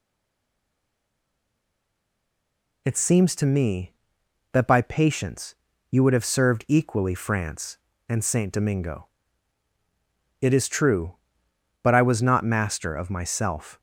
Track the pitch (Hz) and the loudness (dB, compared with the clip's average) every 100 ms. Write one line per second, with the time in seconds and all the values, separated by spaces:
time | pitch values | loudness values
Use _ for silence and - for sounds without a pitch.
0 | _ _ _ _ _ _ _ _ _ _ | _ _ _ _ _ _ _ _ _ _
1 | _ _ _ _ _ _ _ _ _ _ | _ _ _ _ _ _ _ _ _ _
2 | _ _ _ _ _ _ _ _ 139 - | _ _ _ _ _ _ _ _ -4 -2
3 | - 180 185 - 143 143 123 92 90 _ | 2 4 4 2 0 2 0 -2 -8 _
4 | _ _ _ _ _ 127 123 123 - - | _ _ _ _ _ 0 4 2 2 0
5 | 156 - 90 57 - _ _ _ _ 127 | 0 0 -8 -10 -16 _ _ _ _ 2
6 | 131 127 - - 127 113 - 151 - 107 | 4 2 0 2 2 2 2 0 2 -2
7 | 92 90 - 101 82 76 - - _ _ | -2 -4 -2 -4 -4 -10 -14 -16 _ _
8 | - 113 - 123 101 104 104 98 85 76 | -6 -4 -2 -2 -2 -2 -2 -2 -6 -10
9 | - _ _ _ _ _ _ _ _ _ | -16 _ _ _ _ _ _ _ _ _
10 | _ _ _ _ 131 131 - - 147 98 | _ _ _ _ 2 2 0 0 2 2
11 | 85 - _ _ _ _ _ _ 123 120 | -4 -12 _ _ _ _ _ _ 2 4
12 | 123 113 123 127 113 110 107 - 87 76 | 4 2 2 2 2 -2 -2 -6 -6 -6
13 | 90 92 87 - 104 78 - - | -6 -6 -6 -4 -4 -4 -12 -20